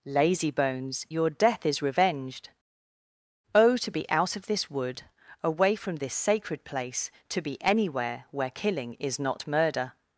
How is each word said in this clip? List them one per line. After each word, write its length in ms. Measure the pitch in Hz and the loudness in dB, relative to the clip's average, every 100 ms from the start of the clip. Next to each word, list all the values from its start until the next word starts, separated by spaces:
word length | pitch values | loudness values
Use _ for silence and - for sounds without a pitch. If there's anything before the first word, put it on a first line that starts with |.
Lazybones, 1000 | 139 143 160 185 156 139 135 131 135 131 - | 0 4 4 4 0 0 0 0 -6 -8 -6
your 220 | 160 160 | -2 -2
death 360 | 151 220 226 160 | 4 2 4 -2
is 160 | 143 | 0
revenged! 680 | 139 135 185 147 131 - - _ _ _ _ _ _ _ _ _ _ | 0 2 2 0 -8 -12 -18 _ _ _ _ _ _ _ _ _ _
Oh, 220 | 208 233 247 | 6 8 6
to 140 | - | -2
be 180 | 156 - | -4 0
out 280 | 156 180 202 | 0 0 -4
of 100 | - | -4
this 240 | 208 - | -4 -2
wood 320 | 139 127 127 - _ - - | -4 -4 -6 -16 _ -20 -4
away 320 | 165 156 190 | -4 2 2
from 220 | 214 - 160 | 2 -4 -6
this 180 | 135 | -6
sacred 500 | - - 214 - 156 | -2 0 0 -2 -10
place 460 | - 135 127 123 - _ _ | -6 -6 -6 -8 -10 _ _
to 120 | 185 | -6
be 200 | 147 135 | -4 -2
anywhere 640 | 185 220 196 131 120 120 - | 0 2 2 -2 -4 -6 -8
where 200 | 143 131 | -4 -4
killing 440 | - 208 170 120 | -2 -4 -2 -6
is 240 | 113 139 127 | -6 -6 -2
not 280 | 139 - - | -4 -4 -2
murder!" 460 | 147 160 135 127 _ _ | 0 2 0 -6 _ _